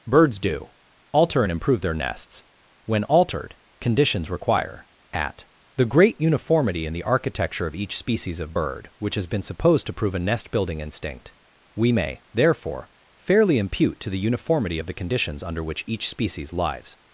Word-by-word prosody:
Birds 140 -4 +6
do - - -3 0.4
Alter 150 -3 +4
and 100 - +1
Improve 85 - +1
their 80 - -1
Nests 75 -4 -3 0.4
when 110 -2 +1
altered 170 +4 +2 0.3
Conditions 120 - +2
require - - -2 0.3
at. - - -4 0.3
The 130 - +5
great 165 - +5
uniformity 150 - +2
in 80 - -6
the 85 +1 -6
architecture - - -1
of - - -7
each 100 -1 -2
species 95 -8 0
of 80 0 -8
bird 65 -5 -4
which 105 -1 -3
has 100 -4 -2
been 95 +3 -3
supposed 165 +4 +3
to - - -4
prove 105 -4 -2
a - - -1
nest 105 +6 0
building 85 -5 -2
instinct, 75 -4 -5 0.4
we 115 +3 +3
may, 75 - -1
therefore, - - +1 0.3
fairly 190 - +4
impute 100 -3 0
to - - -5
the 95 - -3
uniformity 110 - 0
of 80 - -6
the - - -6
conditions 90 -5 -2
under 85 -2 -6
which 80 -1 -5
each 115 -1 0
species - - -1
lives. - - -4
105 Hz, 170 wpm, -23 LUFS, 85-135 Hz, 0.4 s, Birds